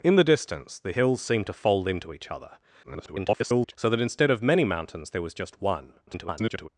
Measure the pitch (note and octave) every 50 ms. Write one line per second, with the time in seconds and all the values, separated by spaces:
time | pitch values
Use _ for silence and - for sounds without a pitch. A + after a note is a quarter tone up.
0 | - E3+ G3 F#3+ E3 D3+ D#3 - - - E2+ C#2+ C2+ - - - _ G2 F2 B2
1 | B2+ C3 C3 A#2+ - - A#2 A2 G2+ - - - - A2 G2+ G2 F#2 F#2+ F#2 F2
2 | - E2+ D#2 D2+ - - D2+ C2+ C2 - - _ _ _ _ - _ - C#2 E2
3 | - - D2+ F#2+ F#2 - - - - - B2 B2 A#2+ - - - - A2+ A2+ A#2
4 | A#2+ A#2 - - D3 C#3 C3 G#2+ A2+ C3 E3 F#3 D3+ G2+ F2 E2 D#2+ - - E2+
5 | D2+ - - F2+ E2+ E2 - - F#2+ - - _ G2 G2 F#2 D2 D2 C#2 _ _
6 | _ _ - F2 - F#2 E2+ - A2 A2+ - - E2 D#2 _